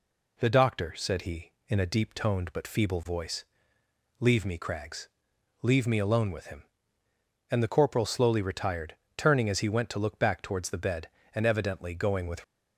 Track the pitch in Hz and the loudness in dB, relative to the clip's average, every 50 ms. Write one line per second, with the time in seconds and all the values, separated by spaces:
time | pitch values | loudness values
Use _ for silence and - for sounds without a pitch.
0 | _ _ _ _ _ _ _ _ - 117 110 131 131 131 - - 87 78 - - | _ _ _ _ _ _ _ _ 0 4 6 6 6 6 2 -4 -8 -8 -6 -8
1 | - - 98 90 - 90 85 82 85 _ _ _ _ _ 113 98 92 87 - 110 | -2 -2 -2 -2 -2 -4 -8 -8 -10 _ _ _ _ _ 0 0 0 2 2 0
2 | 110 - _ - - 110 101 92 90 85 _ 87 - - - 120 107 92 95 87 | 0 0 _ -2 -2 0 0 0 -4 -4 _ -8 -10 -4 0 0 0 0 0 -4
3 | 80 90 87 85 82 80 - - - _ _ _ _ _ _ _ _ _ _ _ | -4 -4 -4 -4 -4 -6 -10 -10 -10 _ _ _ _ _ _ _ _ _ _ _
4 | _ _ _ _ 120 120 123 110 92 101 87 82 - - 87 76 73 73 - - | _ _ _ _ 4 4 4 4 2 -2 -6 -6 -6 -8 -8 -8 -8 -12 -14 -14
5 | - _ _ _ _ _ _ _ _ _ _ _ - 117 131 135 113 120 113 107 | -16 _ _ _ _ _ _ _ _ _ _ _ 0 2 2 4 4 2 0 2
6 | 101 101 113 117 110 98 82 73 - - 76 73 - _ _ _ _ _ _ _ | 2 2 2 2 2 0 -4 -8 -12 -14 -16 -16 -18 _ _ _ _ _ _ _
7 | _ _ _ _ _ _ _ _ _ _ 131 120 117 107 - 151 147 127 - 123 | _ _ _ _ _ _ _ _ _ _ 0 0 0 2 4 4 4 4 2 0
8 | 107 - - - 127 120 113 110 95 95 92 - - 98 87 85 80 - - _ | 0 0 2 2 4 4 4 2 0 -2 -4 -4 -4 -4 -4 -4 -8 -10 -14 _
9 | _ _ _ - - 156 147 131 113 104 98 - 113 107 101 117 120 - - 104 | _ _ _ 0 2 4 4 4 2 0 0 0 -2 0 0 0 -2 -2 -4 -4
10 | 104 107 - _ 120 107 92 - - - 101 92 90 - - 87 - 95 87 82 | -4 -4 0 _ 0 0 0 -2 -6 -4 -4 -4 -4 -6 -8 -2 -2 -2 -2 -4
11 | 82 - _ _ _ _ _ 110 107 113 110 107 98 104 95 - - 87 87 85 | -8 -14 _ _ _ _ _ 0 0 2 0 0 -2 -4 -6 -6 -8 -10 -6 -2
12 | 107 104 98 95 90 85 85 - - _ _ _ _ _ _ | -2 0 0 -2 -4 -6 -8 -10 -12 _ _ _ _ _ _